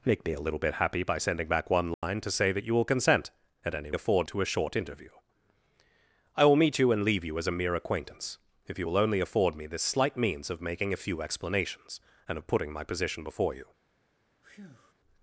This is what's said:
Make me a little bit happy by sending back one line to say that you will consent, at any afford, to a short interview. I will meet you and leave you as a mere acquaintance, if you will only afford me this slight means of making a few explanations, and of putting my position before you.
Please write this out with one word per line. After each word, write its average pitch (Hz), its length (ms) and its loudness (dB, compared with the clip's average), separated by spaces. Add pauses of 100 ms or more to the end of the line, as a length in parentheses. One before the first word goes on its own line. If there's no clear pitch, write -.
Make 113 220 0
me 82 80 -2
a 73 80 -6
little 76 180 -2
bit 78 160 0
happy 87 280 0
by 82 160 -2
sending 85 280 -2
back 82 220 0
one 87 220 2
line 92 300 -4
to 101 100 -6
say 98 200 2
that 101 140 -4
you 110 80 -2
will 117 120 2
consent, 131 440 2 (340)
at 82 120 -2
any 73 180 -6
afford, 87 360 2
to 101 120 -6
a 95 60 0
short - 300 -2
interview. 92 340 -6 (1300)
I 147 100 6
will 143 100 10
meet 156 220 4
you 127 140 6
and 104 120 2
leave 101 200 2
you 78 140 -4
as 82 100 0
a 87 100 0
mere 87 160 0
acquaintance, - 640 -4 (300)
if 92 100 -8
you 87 100 -2
will 85 120 2
only 107 220 4
afford 90 360 2
me 78 100 -10
this 80 160 -6
slight 139 340 0
means 87 320 -2
of 82 140 -6
making 87 300 -2
a 90 100 -4
few 85 200 -4
explanations, - 800 -4 (280)
and 82 100 -4
of 78 80 -12
putting 80 260 0
my 76 120 -8
position 82 400 -4
before 78 300 -2
you. 67 120 -14 (1600)